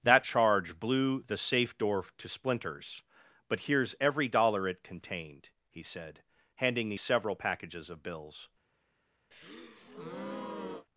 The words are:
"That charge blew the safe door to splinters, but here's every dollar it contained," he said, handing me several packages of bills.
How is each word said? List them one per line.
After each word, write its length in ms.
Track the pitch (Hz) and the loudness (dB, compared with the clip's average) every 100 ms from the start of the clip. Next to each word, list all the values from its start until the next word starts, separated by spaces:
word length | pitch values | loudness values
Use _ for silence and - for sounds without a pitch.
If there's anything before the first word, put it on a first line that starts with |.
"That 220 | 120 131 | 8 6
charge 560 | - 120 113 101 85 82 | 6 4 6 6 2 -6
blew 440 | 113 131 135 131 | 0 2 2 -2
the 140 | - 104 | -4 -4
safe 400 | - 127 120 - | 0 2 2 0
door 280 | 107 98 - - | 0 0 -4 -14
to 120 | - | -14
splinters, 760 | - 131 123 90 73 - - _ _ - _ _ | -6 -2 -2 -4 -10 -14 -16 _ _ -20 _ _
but 120 | 113 | -4
here's 340 | - 143 117 - | 2 2 0 0
every 300 | 143 143 131 | 0 2 2
dollar 400 | 113 113 104 95 | 4 4 4 -2
it 140 | 90 | -4
contained," 680 | - 87 - 90 80 69 - _ _ | -12 -16 -8 -10 -10 -16 -20 _ _
he 120 | 82 | -16
said, 400 | 82 92 80 78 _ _ _ - | -12 -12 -12 -16 _ _ _ -2
handing 340 | 127 123 110 | 0 0 -2
me 80 | 101 | -4
several 400 | - 120 104 92 | 2 2 2 -2
packages 560 | 104 92 90 87 78 | -2 -4 -8 -12 -12
of 100 | 82 | -12
bills. 480 | 90 80 76 - - _ _ _ _ _ _ _ _ - - - 226 - - - 156 - - 135 - - - - _ | -10 -10 -12 -18 -20 _ _ _ _ _ _ _ _ -20 -18 -18 -18 -20 -20 -14 -12 -10 -10 -8 -8 -8 -8 -10 _